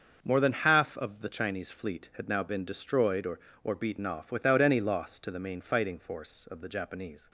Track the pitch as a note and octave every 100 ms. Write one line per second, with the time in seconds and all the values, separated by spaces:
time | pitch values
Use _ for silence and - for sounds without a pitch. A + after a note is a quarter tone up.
0 | _ _ - C3+ C3+ - D#3 D#3 D3 -
1 | A2+ G#2 G#2+ - G#2+ F#2+ F2 - A2 E2
2 | - - G2 G#2 F2+ G2+ F#2 G2 - C3+
3 | A2 F#2+ F#2+ E2+ - - - G2 A2+ G2+
4 | G2 D#2 - A#2+ C3+ C3 C#3+ B2+ G#2 F#2+
5 | - - - F2+ F#2+ F2+ - A#2+ G2 E2+
6 | - F2 D#2 - - E2+ F2+ G2 F2 F#2
7 | F#2 D2 -